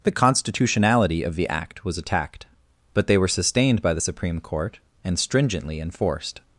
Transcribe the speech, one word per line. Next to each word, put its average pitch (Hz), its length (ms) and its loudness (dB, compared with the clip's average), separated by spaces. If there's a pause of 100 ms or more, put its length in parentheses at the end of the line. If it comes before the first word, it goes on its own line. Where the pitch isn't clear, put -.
The 208 80 2
constitutionality 110 1120 2
of 80 120 -4
the 85 120 -2
act - 380 -8
was 85 120 -4
attacked; 82 500 -4 (460)
but 104 140 0
they 101 100 6
were 92 100 4
sustained 120 540 2
by 85 120 2
the 80 80 -2
Supreme 82 400 -4
Court 80 400 -6 (240)
and 90 160 -2
stringently 92 600 -2
enforced. 82 640 -4 (160)